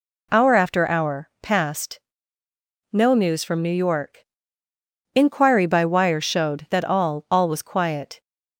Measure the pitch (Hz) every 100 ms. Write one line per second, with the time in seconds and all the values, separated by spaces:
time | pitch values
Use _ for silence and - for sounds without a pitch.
0 | _ _ _ 214 262 226 185 180 170 165
1 | 151 139 147 _ - 202 151 151 - -
2 | _ _ _ _ _ _ _ _ _ 208
3 | 240 247 180 160 - 165 170 180 180 156
4 | 143 _ _ _ _ _ _ _ _ _
5 | _ - 285 - 269 240 175 170 170 180
6 | 185 156 - 180 156 147 156 185 170 190
7 | 170 147 _ 185 175 156 - 190 170 151
8 | - - _ _ _